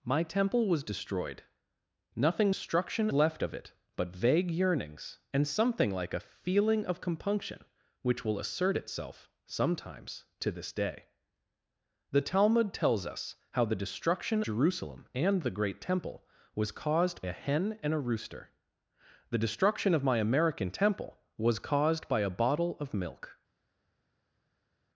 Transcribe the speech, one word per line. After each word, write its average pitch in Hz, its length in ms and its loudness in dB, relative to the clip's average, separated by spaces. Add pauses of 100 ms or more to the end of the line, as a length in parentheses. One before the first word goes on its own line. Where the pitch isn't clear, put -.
My 143 200 0
Temple 196 440 2
was 160 160 2
destroyed. 90 600 -4 (720)
Nothing 180 360 2
destruction 190 600 -2
left 147 320 2
of 82 100 -4
it - 200 -12 (240)
but 90 180 -4
vague 147 360 2
yearnings 160 680 -2 (140)
and 143 140 4
something 214 440 2
like 92 220 -2
a 90 60 -2
feeling 208 680 0
of 180 160 -2
compunction - 640 -4 (380)
which 123 200 2
will 107 160 0
assert - 380 -2
itself, - 520 -8 (160)
sometimes, - 800 -4 (140)
to - 120 0
this 87 200 -8
day 98 360 -4 (1040)
The 139 100 4
Talmud 208 520 2
tells 113 320 2
us - 300 -10 (180)
how 120 120 4
the 104 180 0
destruction 180 600 -2
Jerusalem 110 720 0
and 180 260 2
the 98 160 -2
great 101 240 -2
Temple - 460 -4 (280)
was - 280 -2
caused 170 420 0
a 90 100 -4
hen 180 480 -2
and 151 120 0
a 151 60 0
rooster. 113 520 -4 (800)
The 113 120 2
destruction 190 500 2
of 135 100 2
my 127 140 2
American 113 540 2
Temple 196 460 0 (180)
was 113 240 2
caused 156 480 0
by 113 140 2
a 95 160 0
bottle 151 420 0
of 143 140 -4
milk. 87 440 -6 (1600)